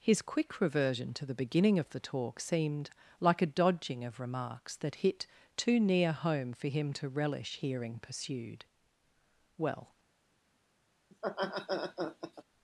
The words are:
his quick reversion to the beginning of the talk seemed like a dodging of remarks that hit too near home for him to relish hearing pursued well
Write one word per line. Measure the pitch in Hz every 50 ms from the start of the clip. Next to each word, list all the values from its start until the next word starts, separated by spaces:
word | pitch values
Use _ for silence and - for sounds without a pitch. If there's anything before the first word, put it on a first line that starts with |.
| _
his | - 214 - -
quick | - - 294 320 _ - -
reversion | 202 156 131 151 135 131 127 117 123 120 120
to | - 147
the | 131 127
beginning | 113 131 120 - 165 190 214 208
of | 175 143 -
the | - 131
talk | - - - 135 120 120 - -
seemed | - - 175 165 156 151 147 147 143 - - _ - - - _
like | 180 175 170 -
a | 190 156
dodging | - - 175 185 180 165 - - 135 120 120
of | 123 113 -
remarks | 127 120 127 127 123 117 120 123 _ - -
that | - - 147 - - -
hit | 190 - - - _ - - - _ _
too | - - 240 240 240
near | 214 190 185 180 175 165
home | 156 - - 165 156 143 127 123 120
for | - - 147
him | 127 151 147 143 139
to | - - 135
relish | 131 147 147 147 139 131 117 - -
hearing | - - 139 131 127 120 113 120 113
pursued | - - 131 - - - 139 120 117 110 110 - - _ _ _ _ _ _ _ _ _ _ _ _ _ _ _ _ _ _
well | - 160 143 - - - - _ _ _ _ _ _ _ _ _ _ _ _ _ _ _ _ _ _ _ _ _ _ _ _ 180 _ - 214 - - 190 185 185 196 - - 196 156 165 185 - - 170 156 - _ - 165 _ - - _ _ _